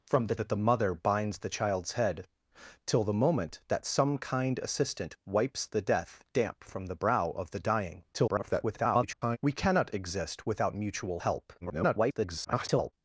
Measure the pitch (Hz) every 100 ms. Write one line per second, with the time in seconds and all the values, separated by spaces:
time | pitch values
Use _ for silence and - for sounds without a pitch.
0 | _ 139 110 110 107 104 107 120 101 85
1 | 107 104 107 98 101 - 104 95 85 -
2 | 107 78 - _ _ - - - - 127
3 | 104 104 139 147 82 - - 101 - -
4 | 139 139 - 131 131 127 - - 143 -
5 | 87 - - 101 131 - - 107 98 98
6 | - - _ 131 107 - - 98 92 90
7 | 101 120 85 - 90 101 110 110 92 85
8 | _ - 120 98 - 95 110 - 117 113
9 | 117 - 120 117 143 139 196 185 - 101
10 | 92 92 80 - - 107 101 98 104 -
11 | 98 87 - 76 - - 87 76 160 104
12 | 120 123 95 80 - 123 - 135 - _